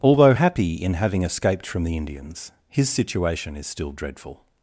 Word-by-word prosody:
"Although 140 0 +8
happy 120 - +2
in 90 +2 -3
having 95 0 -1
escaped 90 +2 -1
from 90 - -4
the 85 -1 -3
Indians, 75 +1 -10 0.2
his 135 -2 +1
situation 85 - -2
is 75 - -10
still 70 - -7
dreadful. 70 - -12
90 Hz, 170 wpm, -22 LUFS, 80-120 Hz, 0.2 s, Although